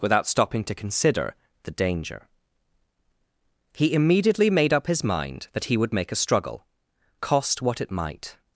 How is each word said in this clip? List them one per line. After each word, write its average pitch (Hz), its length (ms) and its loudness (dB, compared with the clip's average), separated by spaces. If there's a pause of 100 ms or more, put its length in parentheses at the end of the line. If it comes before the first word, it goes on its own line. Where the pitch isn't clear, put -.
Without 104 260 2
stopping 113 380 0
to 107 100 -6
consider 101 600 -2 (280)
the - 80 -10
danger, 85 560 -4 (1500)
he 147 200 2
immediately 190 560 4
made 156 240 2
up 143 140 0
his 170 160 -2
mind 73 500 -4
that - 120 -6
he 120 120 0
would 107 160 0
make 95 180 -2
a - 40 -6
struggle, 73 500 -2 (560)
cost - 400 0
what 123 180 -2
it 131 120 -6
might. 80 440 -6 (200)